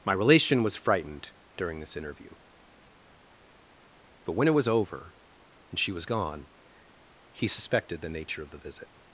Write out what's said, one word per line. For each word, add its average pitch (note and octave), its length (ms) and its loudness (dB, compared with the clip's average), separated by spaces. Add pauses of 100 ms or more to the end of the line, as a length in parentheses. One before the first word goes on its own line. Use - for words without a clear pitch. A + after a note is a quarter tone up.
My G2 100 0
relation B2 500 6
was G#2+ 120 0
frightened D2+ 560 -2 (260)
during E2 220 -4
this D#2 160 -10
interview; D2+ 360 -10 (1900)
but E2+ 80 -4
when A#2+ 140 2
it D#3+ 40 6
was C#3 180 4
over, G2 460 0 (560)
and - 80 -6
she - 120 0
was E2+ 140 -4
gone, D#2 460 -4 (840)
he - 140 -2
suspected - 560 -2
the E2+ 80 -8
nature D#2+ 320 -8
of C#2+ 80 -14
the - 80 -16
visit. - 300 -12 (260)